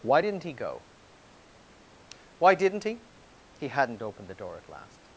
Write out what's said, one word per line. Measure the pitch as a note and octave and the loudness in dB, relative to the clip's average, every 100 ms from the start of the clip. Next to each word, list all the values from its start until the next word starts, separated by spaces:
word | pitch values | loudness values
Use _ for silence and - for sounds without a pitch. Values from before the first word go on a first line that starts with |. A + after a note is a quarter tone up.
Why | A2 D3 | 4 4
didn't | G#3 G3 | 4 -4
he | F3 | -8
go? | C3 F#2+ A#1+ - - - - - - - - - - - - - - - - | -8 -8 -10 -16 -20 -20 -20 -20 -20 -20 -20 -20 -20 -20 -20 -20 -20 -20 4
Why | F3 | 6
didn't | F#3+ F#3+ G3+ | 6 2 0
he? | G#3+ A#3 - - - - - - | -6 -8 -16 -20 -20 -20 -20 -10
He | C#3 | -4
hadn't | C3 B2+ A2 | 0 0 -2
opened | A2 - F#2+ | -10 -10 -16
the | |
door | F#2+ F#2+ E2+ | -12 -12 -14
at | - | -18
last. | D2+ - - - | -20 -20 -20 -20